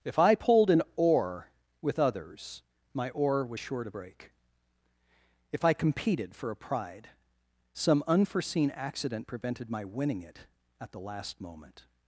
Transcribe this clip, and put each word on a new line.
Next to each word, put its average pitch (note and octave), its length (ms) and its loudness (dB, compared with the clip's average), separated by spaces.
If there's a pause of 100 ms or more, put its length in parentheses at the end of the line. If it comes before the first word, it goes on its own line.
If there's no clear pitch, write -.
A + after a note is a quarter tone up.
If C3 140 -4
I G3 180 8
pulled A3 360 6
an E3 120 8 (140)
oar A2+ 540 2 (320)
with - 180 -2
others, G#2 640 -4 (300)
my B2+ 160 -4
oar C#3 360 0
was A#2 140 -8
sure B2 260 -8
to G#2+ 80 -10
break. F#2+ 440 -14 (1200)
If C#3+ 120 -4
I E3 80 6
competed D3 640 0
for B2 160 -8
a G#2+ 60 -8
pride, G#2+ 540 -8 (640)
some D3 360 2
unforeseen E3 640 2
accident B2+ 540 -8
prevented A#2+ 440 -8
my A2 140 -6
winning A2 380 -4
it - 240 -20 (340)
at A2 120 -14
the G2+ 80 -14
last G2+ 400 -10
moment. E2 440 -16 (240)